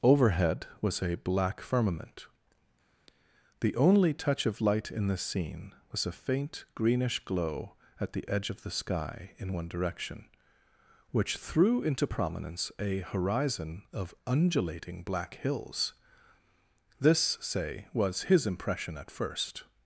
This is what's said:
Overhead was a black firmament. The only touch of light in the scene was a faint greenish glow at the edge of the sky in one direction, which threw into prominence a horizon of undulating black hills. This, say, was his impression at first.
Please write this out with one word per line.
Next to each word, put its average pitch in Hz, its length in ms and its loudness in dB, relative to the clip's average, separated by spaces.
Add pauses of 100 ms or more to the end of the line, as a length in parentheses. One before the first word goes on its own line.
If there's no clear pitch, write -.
Overhead 104 600 6 (160)
was 98 220 0
a 87 120 0
black 92 460 0
firmament. 104 640 -2 (1400)
The 113 160 2
only 175 360 6
touch - 320 -2
of 107 140 0
light 107 320 2
in 101 160 0
the 98 100 2
scene 87 560 -6 (200)
was - 120 -4
a - 160 -6
faint 139 440 -4 (100)
greenish 120 440 2
glow 82 560 -2 (260)
at 107 100 -2
the - 160 -4
edge 101 240 -2
of 98 140 -8
the 101 80 -6
sky - 680 -4
in 92 160 -4
one 85 160 -2
direction, 87 600 -4 (840)
which - 240 0
threw 220 480 2
into 143 240 0
prominence 85 720 -4
a 95 220 -2
horizon 95 920 -2
of 95 220 -6 (140)
undulating 98 720 0
black 90 340 -4
hills. - 580 -4 (1040)
This, 156 420 4
say, 76 500 -6
was 98 380 0
his 170 160 6
impression 87 520 -4
at 71 120 -12
first. - 540 -6 (220)